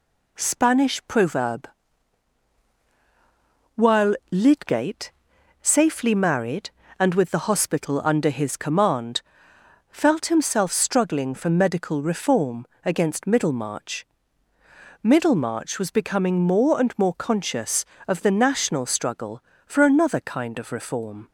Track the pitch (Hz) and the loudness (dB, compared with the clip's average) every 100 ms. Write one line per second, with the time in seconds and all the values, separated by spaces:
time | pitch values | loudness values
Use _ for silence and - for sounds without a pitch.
0 | _ _ _ - - - 247 254 277 - | _ _ _ -8 -8 0 2 4 2 -2
1 | - 233 185 135 123 117 - _ _ _ | -2 0 2 0 -2 -4 -12 _ _ _
2 | _ _ _ _ _ _ _ _ _ _ | _ _ _ _ _ _ _ _ _ _
3 | _ _ _ _ _ _ _ - 226 220 | _ _ _ _ _ _ _ 2 4 4
4 | 208 - _ 180 247 294 - 117 139 - | 2 0 _ 2 4 2 0 -4 -4 -8
5 | - _ _ _ _ _ - 285 311 - | -16 _ _ _ _ _ 0 4 2 2
6 | 233 202 185 131 117 160 - _ _ - | 0 2 2 0 -2 -6 -10 _ _ 0
7 | 185 180 180 165 180 202 - 156 - 139 | 2 2 0 0 0 -2 0 -4 -2 -2
8 | 156 156 151 131 139 - 151 170 208 131 | 0 2 0 -2 -6 -4 -2 2 2 0
9 | 117 120 _ _ _ _ _ _ _ - | -6 -10 _ _ _ _ _ _ _ 0
10 | 294 311 - 330 - 226 185 - - 254 | 2 2 2 0 2 0 0 -2 0 0
11 | 214 147 131 131 170 170 190 175 - 151 | 0 -2 -4 -4 0 2 2 0 -4 -4
12 | 151 170 - 247 135 117 123 _ 180 175 | -4 -4 0 2 0 -6 -14 _ -4 0
13 | 160 - - 233 180 123 107 104 - - | 0 -2 0 2 2 -2 -6 -10 -12 -14
14 | - _ _ _ _ _ _ - - - | -14 _ _ _ _ _ _ -20 -20 -4
15 | 214 311 339 202 117 113 - - 185 - | 4 4 4 2 0 -4 -8 -6 -2 -2
16 | - 196 185 180 175 190 277 294 254 - | -2 -2 0 2 2 2 2 2 0 0
17 | 190 - - 214 - 120 110 - - _ | -2 -2 -2 -2 -2 -8 -4 -6 -8 _
18 | - 180 208 196 254 269 - 147 123 - | -6 -2 0 2 2 0 -4 -4 -4 -4
19 | 131 117 107 110 _ _ _ 277 285 285 | -4 -4 -10 -12 _ _ _ 2 4 4
20 | 330 135 - 131 120 117 113 117 - 127 | 2 -2 -6 -8 -6 -8 -8 -10 -6 -8
21 | 110 104 110 | -8 -14 -18